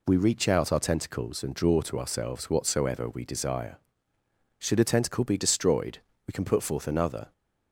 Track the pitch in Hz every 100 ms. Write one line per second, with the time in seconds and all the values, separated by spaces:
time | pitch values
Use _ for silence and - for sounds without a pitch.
0 | - 92 104 113 - 90 76 80 - 80
1 | - - 58 - 67 65 85 80 - 62
2 | 62 - 58 64 - 80 - 76 67 62
3 | 58 62 60 65 69 64 57 - _ _
4 | _ _ _ _ _ _ - 107 117 117
5 | 117 - 120 101 101 - 92 67 50 -
6 | _ _ - - 87 - - 73 - 78
7 | 85 57 - _ _ _ _